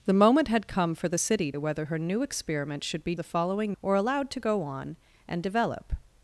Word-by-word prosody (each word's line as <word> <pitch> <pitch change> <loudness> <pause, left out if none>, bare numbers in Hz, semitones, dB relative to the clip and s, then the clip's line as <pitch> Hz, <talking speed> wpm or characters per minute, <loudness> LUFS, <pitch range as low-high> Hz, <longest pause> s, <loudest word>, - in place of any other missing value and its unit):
The 195 - +4
moment 225 +10 +8
had 225 -2 +1
come 170 -3 0
for 175 - -2
the 175 0 -1
city 175 -2 +2
whether 155 +1 -3
her 165 +1 -3
new 185 +9 -1
experiment 145 - -4
should 170 - -4
be 175 - -2
the 170 - -6
following 190 +6 -1
or 195 +1 +2
allowed 260 +7 +1
to 260 - -5
go 215 -5 0
on 140 +2 -8 0.3
and 175 0 -4
develop. 220 +1 -1
185 Hz, 210 wpm, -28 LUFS, 160-215 Hz, 0.3 s, moment